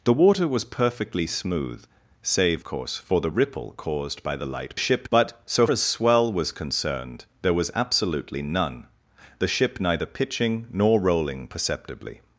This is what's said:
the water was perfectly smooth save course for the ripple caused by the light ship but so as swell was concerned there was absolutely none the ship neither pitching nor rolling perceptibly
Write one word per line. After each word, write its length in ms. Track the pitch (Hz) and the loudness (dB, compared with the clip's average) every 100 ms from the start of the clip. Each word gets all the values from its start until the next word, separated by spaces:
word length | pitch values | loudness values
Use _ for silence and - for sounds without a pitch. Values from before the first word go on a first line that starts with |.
the 100 | - | 2
water 340 | 123 185 190 170 | 6 6 6 0
was 160 | 123 | 0
perfectly 640 | - - 120 - 107 90 82 | -4 0 0 0 -4 -2 -2
smooth 580 | - 92 85 65 57 - _ _ _ | -4 -4 -2 -4 -8 -18 _ _ _
save 420 | - - 90 80 | -4 0 2 0
course 340 | - 71 64 - | -6 -8 -8 -12
for 240 | - 90 | 0 0
the 80 | 80 | 2
ripple 460 | 87 139 - 57 | 0 0 -2 -10
caused 480 | - 82 73 71 - | -8 -4 -4 -4 -6
by 140 | 73 71 | -6 -4
the 80 | |
light 280 | 69 65 65 - | -6 -8 -10 -6
ship 320 | - 123 - | 0 0 4
but 300 | 117 117 - - | 2 2 -4 -4
so 200 | - 117 | 2 2
as 120 | 123 | 2
swell 500 | - - 117 120 117 | -2 2 4 4 4
was 200 | 92 78 | 0 -4
concerned 720 | - 73 - 80 67 64 80 - _ | -6 -6 -4 -4 -4 -8 -14 -18 _
there 100 | 92 | 0
was 180 | 87 82 | 2 0
absolutely 680 | - 123 - 98 76 - 69 | -2 -2 -2 0 -2 -4 -6
none 420 | 73 90 76 62 - _ _ _ - _ | -2 -2 -2 -6 -18 _ _ _ -20 _
the 100 | 92 | -2
ship 320 | - 123 - | 0 -2 0
neither 260 | 90 82 90 | 0 0 -2
pitching 600 | - 135 - 117 113 117 | -4 -4 0 0 -2 -4
nor 300 | 95 104 110 | 2 4 6
rolling 480 | 92 85 73 65 62 | 4 2 0 -6 -10
perceptibly 720 | - - 73 - 60 55 55 _ | -8 -4 -6 -8 -12 -12 -16 _